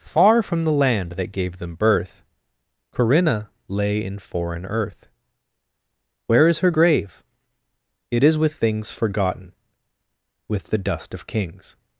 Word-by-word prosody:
Far 215 +8 +5
from 170 -4 -2
the 160 - +1
land 120 - +1
that 90 +1 -5
gave 90 -2 -4
them 85 -2 -9
birth, 105 -1 +1 0.7
Corinna 125 - +2 0.2
lay 105 +2 -1
in 95 +1 -7
foreign 85 -2 -6
earth: 110 +1 -5 1.2
Where 135 +8 +6
is 170 - +1
her 180 -1 +3
grave? 160 - +2 0.9
it 120 +2 +1
is 155 +1 +6
with 155 -1 +1
things 110 -5 -2
Forgotten, 95 -4 -2 0.9
with 105 -3 -4
the 110 - -1
dust 95 - -5
of - - -10
kings. 95 -3 -6
110 Hz, 135 wpm, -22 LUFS, 95-150 Hz, 1.2 s, Where